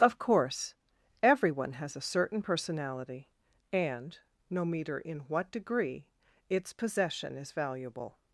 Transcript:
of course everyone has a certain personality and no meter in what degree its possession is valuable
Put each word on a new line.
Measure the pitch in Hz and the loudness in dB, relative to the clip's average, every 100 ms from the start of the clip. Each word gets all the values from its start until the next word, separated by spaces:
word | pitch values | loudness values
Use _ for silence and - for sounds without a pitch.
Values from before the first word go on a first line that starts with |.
of | 233 - | 6 4
course | - 202 135 - - _ _ _ _ _ | 4 4 4 -2 -10 _ _ _ _ _
everyone | 233 285 180 135 131 | 6 6 4 2 -4
has | 131 147 | -4 -8
a | 139 - | -6 -2
certain | 180 180 214 | 0 2 -2
personality | 202 170 - 156 139 131 131 127 - _ _ _ _ | 0 -2 -2 -4 -4 -6 -8 -12 -14 _ _ _ _
and | 190 160 120 143 - _ _ _ | 0 0 -2 -8 -14 _ _ _
no | 180 | -2
meter | 170 165 156 139 | 0 -2 -2 -6
in | - 151 139 | -6 -10 -2
what | 156 185 | -2 -2
degree | 226 196 240 156 131 - _ _ _ _ | -8 -4 -2 -2 -4 -14 _ _ _ _
its | 190 185 | -2 -2
possession | - 226 208 175 - 143 135 | -6 -4 0 0 -2 -8 -8
is | 139 | -8
valuable | - 143 131 127 120 117 _ _ | -4 -4 -4 -8 -8 -10 _ _